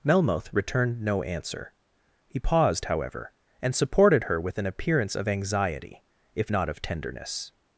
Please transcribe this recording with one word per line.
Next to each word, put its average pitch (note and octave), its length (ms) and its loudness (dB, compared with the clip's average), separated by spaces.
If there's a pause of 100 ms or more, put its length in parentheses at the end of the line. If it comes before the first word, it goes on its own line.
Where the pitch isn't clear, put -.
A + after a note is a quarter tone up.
Melmoth C#3+ 480 2
returned A#2+ 500 0
no G#2 220 0
answer. - 500 -8 (540)
He - 120 -8
paused, C#3+ 460 2
however, C2 480 -4 (280)
and C3 140 -2
supported E3+ 500 4
her E2 140 0
with F2 180 -4
an G#2 80 -2
appearance A2 500 -2
of G2 120 -2
anxiety, G2 760 -2 (300)
if - 180 -2
not F#2 200 0
of D2+ 120 -6
tenderness. - 720 -8 (260)